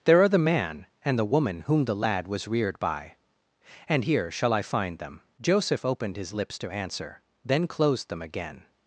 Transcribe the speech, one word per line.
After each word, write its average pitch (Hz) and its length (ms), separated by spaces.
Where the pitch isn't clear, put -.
"There 170 160
are 202 80
the 196 80
man 110 500
and 135 120
the 110 80
woman 104 360
whom 147 240
the 113 100
lad 101 320
was 98 200
reared 107 320
by." 78 360
"And 139 180
here 107 280
shall 120 220
I 104 100
find 92 360
them?" 71 220
Joseph 170 440
opened 117 320
his 95 160
lips 104 280
to 95 100
answer, 90 520
then 143 220
closed 151 420
them 82 140
again. 80 440